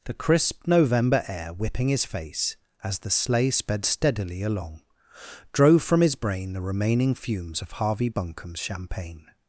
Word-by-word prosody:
The - - -8
crisp 165 +1 +1
November 125 -8 +4
air 85 -3 -8
whipping 110 +7 -3
his 135 -5 +2
face 80 -5 -4 0.3
as 95 0 -4
the 105 - -8
sleigh 125 +5 +3
sped 105 -5 -1
steadily 100 - 0
along 90 -7 -5 0.7
drove 150 +2 +7
from 170 0 +3
his 165 -5 +4
brain 95 -6 -5
the 95 - -7
remaining 110 +7 +1
fumes 90 - -5
of 95 - -13
Harvey 110 +2 -1
Buncombe's 85 -5 -7
champagne. 90 -4 -9
105 Hz, 150 wpm, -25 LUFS, 90-125 Hz, 0.7 s, drove